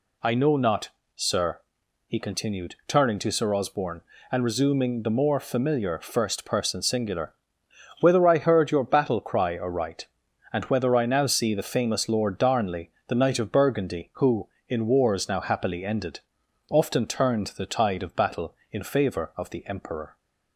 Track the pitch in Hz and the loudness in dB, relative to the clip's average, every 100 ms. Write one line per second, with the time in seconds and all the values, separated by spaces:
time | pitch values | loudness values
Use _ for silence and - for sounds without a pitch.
0 | _ _ 117 120 147 147 123 101 - _ | _ _ -2 2 2 4 2 0 -4 _
1 | _ - - 95 85 - _ _ _ _ | _ -8 -2 0 0 -4 _ _ _ _
2 | _ 110 104 92 113 98 87 - - 143 | _ -6 -4 -6 -6 -6 -8 -12 0 2
3 | 131 104 110 - 110 101 98 - 90 85 | 4 0 -2 -2 0 0 -2 -6 -8 -10
4 | _ - - 127 120 107 139 139 127 120 | _ -20 -6 -2 0 2 2 2 0 -2
5 | 110 113 147 143 - 120 143 147 98 80 | -2 0 2 0 -2 -2 0 0 -2 -4
6 | - 123 104 - - 104 - - - 123 | -2 -2 -2 -4 -2 -2 -2 -4 -2 -2
7 | 110 87 76 _ _ _ _ _ - - | -2 -4 -6 _ _ _ _ _ -20 4
8 | 165 180 175 165 165 165 147 147 120 147 | 6 8 6 4 4 4 4 0 4 2
9 | 143 113 - 113 90 87 92 87 82 85 | 2 -2 0 0 0 -2 -4 -4 -6 -8
10 | - _ _ _ - 113 - 131 127 123 | -18 _ _ _ -6 -6 0 0 4 2
11 | 120 135 135 - 117 101 - 131 120 107 | 2 0 0 0 0 -2 -2 -2 0 -2
12 | - 110 107 95 127 127 98 85 82 _ | 0 0 0 0 2 2 -2 -6 -10 _
13 | - 123 131 123 107 139 139 110 92 87 | -4 0 2 0 0 4 2 0 -6 -6
14 | - - 135 113 - _ _ 120 110 135 | -10 0 2 2 -4 _ _ -4 2 2
15 | 123 98 - 95 - 107 101 87 98 110 | 2 0 -2 -4 -2 -2 -2 -4 -4 -4
16 | 87 - _ _ _ _ _ 151 - 139 | -6 -12 _ _ _ _ _ 0 2 -2
17 | 107 - 131 113 98 - 95 - 110 92 | -2 0 0 0 -4 -8 -6 0 0 0
18 | 90 - 101 - 82 _ _ 107 - 143 | -6 -2 -2 -2 -10 _ _ -10 -4 0
19 | 139 95 78 - 90 95 - 98 - 80 | 0 -2 -8 -8 -8 -10 -8 -10 -8 -10
20 | 78 _ _ _ _ | -10 _ _ _ _